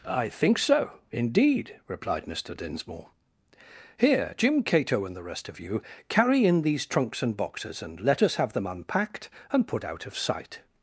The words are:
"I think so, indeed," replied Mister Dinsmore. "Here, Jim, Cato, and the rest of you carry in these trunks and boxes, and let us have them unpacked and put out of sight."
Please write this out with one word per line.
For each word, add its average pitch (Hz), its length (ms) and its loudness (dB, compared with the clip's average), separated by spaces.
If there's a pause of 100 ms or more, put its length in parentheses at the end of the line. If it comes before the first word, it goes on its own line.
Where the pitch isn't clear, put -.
"I 120 260 -2
think 196 320 2
so, - 340 2 (180)
indeed," 170 640 2 (120)
replied 85 360 -4
Mister - 300 -8
Dinsmore. 82 540 -10 (880)
"Here, 147 400 4
Jim, 302 260 2
Cato, 131 420 2
and 90 80 -10
the 87 140 -10
rest - 220 -10
of - 100 -16
you 92 240 -4 (240)
carry 247 380 4
in 175 160 6
these 151 240 0
trunks - 360 0
and 113 140 0
boxes, 87 480 -8
and 82 160 -12
let 135 240 2
us 190 120 2
have 131 180 -2
them 98 140 -2
unpacked 92 600 -4 (220)
and 262 160 2
put - 160 -4
out 82 220 -10
of - 120 -10
sight." - 440 -6 (220)